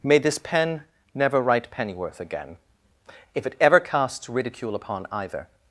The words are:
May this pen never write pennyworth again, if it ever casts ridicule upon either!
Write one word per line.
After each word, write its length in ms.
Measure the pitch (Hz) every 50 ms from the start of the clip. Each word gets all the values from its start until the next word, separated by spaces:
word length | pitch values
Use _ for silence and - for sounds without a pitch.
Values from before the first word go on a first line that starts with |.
| -
May 140 | 139 147
this 220 | 151 131 151 151 -
pen 420 | - - 175 165 160 165 160 151 - _ _ _ _ _ _
never 260 | 135 139 139 143 135
write 280 | 120 127 120 120 120 -
pennyworth 500 | - - 117 104 92 90 90 80 - -
again, 380 | 90 82 - 73 71 67 85 - _ _ _ _ _ _ _ _ _ - - - - _ _
if 100 | 135 -
it 100 | 131 - _
ever 200 | 165 151 165 175
casts 500 | 170 - - 143 135 127 - - - -
ridicule 440 | 120 127 120 120 - - 127 113 104
upon 320 | 101 - - 104 95 95 -
either! 360 | - 104 98 90 - 71 71 _ _ _ _ _